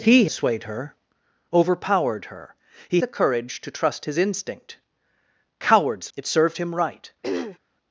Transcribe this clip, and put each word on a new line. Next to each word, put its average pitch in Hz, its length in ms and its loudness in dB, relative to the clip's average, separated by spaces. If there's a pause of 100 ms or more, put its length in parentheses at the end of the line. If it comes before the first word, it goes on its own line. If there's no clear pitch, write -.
He 240 300 6
swayed 117 340 -2
her, 117 300 -10 (580)
overpowered 170 760 2
her; 82 300 -16 (340)
he 175 120 4
the 165 100 2
courage 123 540 -2
to 135 100 -10
trust - 340 -2
his 147 120 -2
instinct. 180 600 -4 (840)
Coward's! 143 560 2
It 135 100 -12
served 160 320 2
him 175 160 -6
right. 165 380 -6 (800)